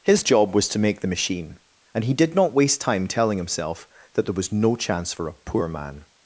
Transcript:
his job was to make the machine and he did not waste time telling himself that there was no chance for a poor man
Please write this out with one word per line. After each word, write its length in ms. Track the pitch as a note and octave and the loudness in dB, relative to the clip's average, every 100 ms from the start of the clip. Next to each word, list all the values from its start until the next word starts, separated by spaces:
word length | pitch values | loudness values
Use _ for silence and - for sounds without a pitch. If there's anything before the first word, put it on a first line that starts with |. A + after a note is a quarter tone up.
his 200 | - G#3 | 4 2
job 340 | - A#2+ G#2 | 6 4 6
was 140 | G#2 - | 2 0
to 100 | A2 | 0
make 220 | G#2 G2 | 0 0
the 60 | F#2+ | -4
machine 520 | F2 - F2+ D#2 D#2+ _ _ _ | -4 -4 -4 -8 -16 _ _ _
and 100 | A2 | -4
he 80 | A2+ | -2
did 220 | C3+ D#3+ | 2 2
not 180 | E3+ F3+ | 4 2
waste 280 | C3+ C#3 - | 2 2 0
time 260 | - G2+ F#2+ | 0 -2 -2
telling 300 | - A2+ G2+ | 0 0 0
himself 500 | F2 - D#2+ E2 - _ _ | -4 -6 -6 -8 -14 _ _
that 100 | - | -2
there 100 | G#2+ | -2
was 180 | F#2 F#2 | -4 -2
no 220 | G#2 A2+ | 2 2
chance 380 | A#2+ - F2 F2 | 0 -2 -4 -4
for 180 | - D#2+ | -8 -10
a 60 | |
poor 340 | D#2 - A2 E2+ | -10 -6 -4 -2
man 380 | D#2 C#2+ C#2+ D2+ _ | -6 -10 -14 -20 _